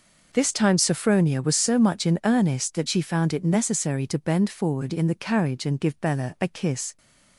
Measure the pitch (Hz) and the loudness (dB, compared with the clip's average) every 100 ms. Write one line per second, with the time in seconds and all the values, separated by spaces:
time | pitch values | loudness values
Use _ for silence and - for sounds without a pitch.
0 | _ _ _ - 269 - 208 185 - 170 | _ _ _ -2 0 2 4 4 2 0
1 | 226 202 160 135 143 - - 240 214 - | 2 4 4 2 0 0 0 4 4 2
2 | 170 170 208 247 180 131 - - 156 185 | 0 2 2 2 2 0 -4 -4 -2 -2
3 | 160 170 165 151 165 202 - 220 160 135 | -2 0 0 0 0 0 0 -2 -2 -4
4 | 135 151 - 170 202 - 175 135 135 165 | -4 -4 0 0 0 0 -2 -2 -4 -2
5 | 160 170 - 220 156 127 147 139 160 - | -2 -2 -2 0 0 -2 -4 -2 -2 -2
6 | 165 139 127 - 185 - 175 131 - - | -4 -2 -4 -4 -6 -2 -4 -4 -8 -14
7 | _ _ _ | _ _ _